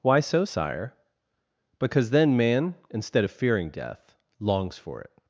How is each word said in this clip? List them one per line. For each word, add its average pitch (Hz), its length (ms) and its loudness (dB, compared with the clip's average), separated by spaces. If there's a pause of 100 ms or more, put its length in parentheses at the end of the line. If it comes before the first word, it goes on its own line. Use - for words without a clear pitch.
"Why 131 180 4
so, 170 260 0
sire?" 80 500 -6 (840)
"Because 127 300 0
then 143 280 4
man, 123 380 2 (140)
instead 110 340 0
of 95 80 0
fearing 104 400 -2
death, 60 460 -12 (240)
longs 98 380 -2
for 60 240 -12
it." - 140 -20 (140)